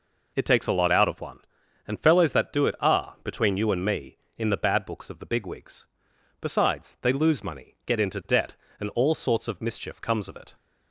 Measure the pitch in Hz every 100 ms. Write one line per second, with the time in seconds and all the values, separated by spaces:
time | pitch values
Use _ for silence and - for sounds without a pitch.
0 | _ _ _ - - 123 - 90 87 92
1 | 104 - 73 - _ _ _ _ - 104
2 | 156 175 160 123 104 143 131 - 151 107
3 | - - - - 110 95 107 92 98 92
4 | 67 _ _ - 107 101 101 104 101 85
5 | - 85 82 120 98 78 - - - _
6 | _ _ _ _ 151 - 147 76 - -
7 | 123 135 160 139 92 71 - _ - 113
8 | 101 98 - 123 69 - _ _ 104 -
9 | 139 156 - 117 - 95 110 - - -
10 | - 113 98 76 - - _ _ _